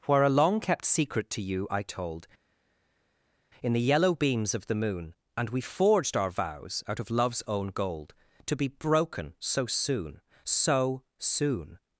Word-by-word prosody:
Where 140 Hz, -1 st, +6 dB
a 140 Hz, -, +6 dB
long 155 Hz, +10 st, +5 dB
kept 180 Hz, -5 st, -1 dB
secret 140 Hz, -9 st, +1 dB
to 105 Hz, -, -3 dB
you 95 Hz, +1 st, -3 dB
I 100 Hz, -, -1 dB
told, 85 Hz, -4 st, -8 dB, 1.4 s
In 120 Hz, -, 0 dB
the 120 Hz, -, +2 dB
yellow 150 Hz, +9 st, +5 dB
beams 125 Hz, -, +1 dB
of 110 Hz, -, -5 dB
the 115 Hz, -, -1 dB
moon, 95 Hz, -7 st, -3 dB, 0.2 s
And 120 Hz, -1 st, -1 dB
we 130 Hz, +3 st, -3 dB
forged 195 Hz, -1 st, +3 dB
our 95 Hz, -1 st, +1 dB
vows 80 Hz, -5 st, -5 dB
out -, -, -4 dB
of -, -, -7 dB
love's 120 Hz, +1 st, +1 dB
own 100 Hz, -2 st, -2 dB
gold, 90 Hz, -6 st, -5 dB, 0.3 s
To -, -, +1 dB
be 140 Hz, -, 0 dB
broken 155 Hz, -, 0 dB
so 135 Hz, -2 st, 0 dB
soon, 110 Hz, -, -1 dB, 0.2 s
so 130 Hz, 0 st, +2 dB
soon! 135 Hz, -, -1 dB
120 Hz, 165 wpm, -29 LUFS, 95-140 Hz, 1.4 s, Where